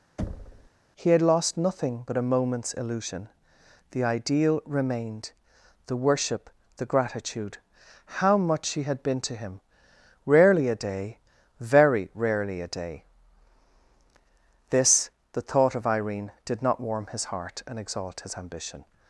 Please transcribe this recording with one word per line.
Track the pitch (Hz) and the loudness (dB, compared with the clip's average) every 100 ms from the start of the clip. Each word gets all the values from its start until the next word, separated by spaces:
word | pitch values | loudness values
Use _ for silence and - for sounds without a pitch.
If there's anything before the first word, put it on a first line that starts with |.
| _ - - - - - - _ _ | _ -10 -8 -8 -16 -20 -20 _ _
He | - 175 | -4 4
had | 170 | 4
lost | 165 165 - - | 6 4 2 -2
nothing | 180 - 143 117 123 | -2 -2 -6 -6 -4
but | 123 | -2
a | |
moment's | 123 127 127 120 117 | 2 2 2 -2 -6
illusion. | - 120 117 - 90 107 _ _ _ _ _ _ | -8 -6 -6 -6 -10 -12 _ _ _ _ _ _
The | 127 | -4
ideal | 120 117 117 143 156 156 | -2 -2 0 2 2 0
remained; | - 143 131 120 113 110 - _ _ _ _ _ - | -2 -2 0 -2 -6 -10 -14 _ _ _ _ _ -8
the | |
worship, | 127 135 143 - 113 - _ _ - | 0 2 2 0 -6 -8 _ _ -12
the | |
gratitude. | 120 135 120 117 - 117 104 - _ _ - - | 0 0 0 -6 -8 -8 -8 -12 _ _ -20 -20
How | _ - 190 208 | _ 0 2 4
much | 175 156 | 2 0
she | - - | -2 -6
had | 143 135 | -4 -4
been | 139 131 | -2 -2
to | - | -4
him! | 117 104 98 _ _ _ _ _ _ | -8 -10 -12 _ _ _ _ _ _
Rarely | - 147 190 180 131 | 4 8 8 6 2
a | |
day | 113 104 95 101 - _ _ _ _ | -2 -4 -6 -8 -12 _ _ _ _
very | 117 139 147 117 90 | 4 6 8 4 -2
rarely | 101 113 107 101 92 | -2 0 0 -2 -6
a | 85 | -6
day | 95 85 73 _ _ _ _ _ _ _ _ _ _ _ _ _ _ _ _ _ | -6 -8 -10 _ _ _ _ _ _ _ _ _ _ _ _ _ _ _ _ _
this | 131 131 - - _ _ | 2 4 2 0 _ _
the | - | -10
thought | - 139 131 | 0 2 2
of | 127 117 | 2 -2
Irene | 110 104 101 104 - | -2 -2 -6 -10 -12
did | - 117 | -8 -2
not | 127 - | 0 0
warm | 117 110 101 | -2 -6 -6
his | 113 | -10
heart | - 95 87 - - | -8 -8 -8 -14 -12
and | 113 | -12
exalt | 104 107 92 - | -8 -8 -8 -10
his | 101 | -12
ambition. | - 90 85 - 73 - _ | -12 -12 -12 -12 -14 -20 _